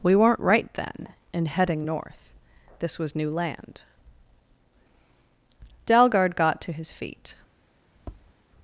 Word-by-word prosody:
"We 180 +2 +6
weren't 225 +3 +6
right - - +3
then - - -9 0.2
in 170 -1 -1
heading 160 -1 0
north; 155 0 -6 0.6
this 170 0 -4
was 155 -2 -4
new 155 -1 -2
land." 170 -2 -6 2.0
Dalgard 225 -7 +5
got 160 -2 +2
to 170 - -3
his 160 0 -5
feet. - - -10
170 Hz, 110 wpm, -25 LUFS, 155-185 Hz, 2.0 s, We